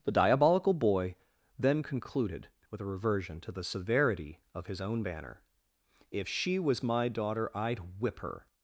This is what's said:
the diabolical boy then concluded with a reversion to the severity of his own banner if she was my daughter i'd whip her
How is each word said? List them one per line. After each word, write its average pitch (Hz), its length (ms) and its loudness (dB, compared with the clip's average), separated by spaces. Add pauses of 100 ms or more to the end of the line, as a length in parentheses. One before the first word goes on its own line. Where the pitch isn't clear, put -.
the - 80 0
diabolical 143 600 6
boy 98 420 2 (420)
then 143 260 2
concluded 113 680 -4 (200)
with 101 120 -10
a 98 40 -6
reversion 98 560 -2
to - 100 -10
the 90 120 -6
severity 95 800 0 (120)
of 87 140 -8
his 95 140 -8
own 110 220 -2
banner 78 420 -8 (680)
if 98 160 -4
she 185 320 0
was 143 240 0
my 120 240 0
daughter 107 480 -2
i'd 101 440 -4
whip 110 200 -2
her - 280 -8 (160)